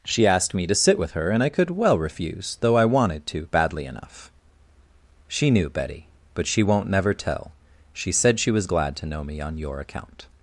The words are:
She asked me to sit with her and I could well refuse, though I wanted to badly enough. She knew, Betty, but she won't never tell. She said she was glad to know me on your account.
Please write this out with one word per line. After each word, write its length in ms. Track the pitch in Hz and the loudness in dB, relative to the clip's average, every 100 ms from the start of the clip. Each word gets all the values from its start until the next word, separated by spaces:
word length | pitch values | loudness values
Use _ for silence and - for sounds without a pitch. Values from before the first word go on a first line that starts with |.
She 220 | - - | -4 2
asked 280 | 104 92 - | 4 4 0
me 120 | 98 87 | -4 0
to 80 | |
sit 220 | 101 - 196 | 2 4 2
with 140 | 80 | 0
her 180 | 82 82 | -2 -2
and 140 | 113 | 0
I 60 | 139 | 0
could 200 | - 175 | 0 -2
well 280 | 180 226 101 | 0 2 2
refuse, 600 | 78 - 82 90 - - | 0 -4 -6 -6 -12 -2
though 140 | 117 | 2
I 100 | 117 | 4
wanted 400 | 113 131 110 78 - | 4 4 2 -2 -8
to 180 | 80 | -8
badly 400 | 80 82 80 78 | 0 2 2 -2
enough. 460 | 67 - - - - _ _ _ _ _ _ _ _ _ _ | -10 -12 -16 -20 -20 _ _ _ _ _ _ _ _ _ _
She 240 | - 147 | 0 4
knew, 180 | 113 76 | 4 2
Betty, 400 | - 69 - - _ _ | -4 -6 -10 -20 _ _
but 140 | - - | -6 -2
she 160 | - | 0
won't 260 | 104 104 - | 2 2 2
never 240 | 98 98 | 0 0
tell. 400 | 98 - - - - _ _ _ | -2 -4 -6 -8 -20 _ _ _
She 180 | - - | -8 -4
said 280 | - 123 113 | 2 2 2
she 120 | - | 0
was 160 | 110 | 0
glad 300 | 90 85 73 71 | 2 0 0 -4
to 100 | 78 | -8
know 160 | 76 | -8
me 180 | 73 76 | -8 -8
on 180 | 73 78 | -8 -6
your 220 | 76 69 | -8 -8
account. 460 | 71 - - - - _ | -10 -12 -14 -20 -20 _